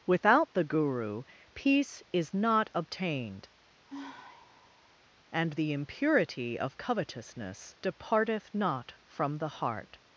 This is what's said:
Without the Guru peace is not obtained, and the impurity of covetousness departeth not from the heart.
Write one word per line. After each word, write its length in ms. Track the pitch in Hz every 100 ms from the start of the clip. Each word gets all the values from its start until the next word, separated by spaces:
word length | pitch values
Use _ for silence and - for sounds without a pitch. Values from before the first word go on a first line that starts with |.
| -
Without 480 | 180 208 262 320
the 80 | 190
Guru 580 | 156 156 147 127 107 107 - - -
peace 480 | - 277 277 277 - -
is 220 | 180 160
not 380 | 196 226 220 214
obtained, 760 | 180 160 - 180 143 110 98 - _ _ _ _ 277 277 - - - - - - _ _ _ _ _ _
and 220 | 165 165
the 200 | 147 151
impurity 880 | 143 143 - 294 294 165 - 120 117
of 180 | 135 -
covetousness 1000 | - 220 - 123 - - 98 95 - -
departeth 720 | 190 - - 220 220 214 -
not 400 | 208 190 131 - - _
from 300 | - 143 151
the 120 | 156
heart. 480 | - 135 110 - - _